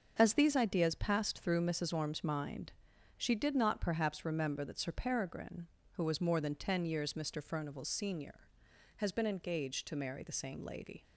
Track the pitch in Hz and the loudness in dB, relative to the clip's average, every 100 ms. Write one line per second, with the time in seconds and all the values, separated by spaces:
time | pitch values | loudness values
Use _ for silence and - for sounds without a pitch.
0 | - - 226 - 294 277 226 185 165 - | -8 6 6 8 6 6 4 4 4 2
1 | - 208 208 - - 170 170 170 170 165 | 2 2 0 -4 0 2 2 0 -2 0
2 | 151 156 160 147 143 147 170 - - - | -2 -2 0 0 -2 -6 -10 -14 -20 -20
3 | - - - 220 285 277 214 - 175 160 | -20 -6 -2 0 2 2 2 2 0 2
4 | 156 - 165 156 156 143 143 - - - | 0 0 -4 0 0 -2 -6 -4 -4 -2
5 | 254 247 180 - - 170 170 - - - | 0 0 -2 -6 -8 -10 -12 -18 -12 -2
6 | 160 156 170 165 147 147 - 185 170 156 | 0 2 2 2 0 -2 0 0 0 0
7 | 147 160 151 151 - 160 147 139 147 - | -2 -4 -6 -6 -4 -6 -4 -6 -6 -4
8 | 202 175 139 - - - - - - - | -4 -4 -6 -14 -20 -20 -20 -20 -20 -4
9 | 208 233 220 190 - 165 135 - - 147 | -2 0 0 -2 -2 -2 -2 -6 -4 -4
10 | 135 135 - - 135 139 - - - - | -4 -6 -6 -6 -6 -8 -8 -8 -10 -14
11 | - | -18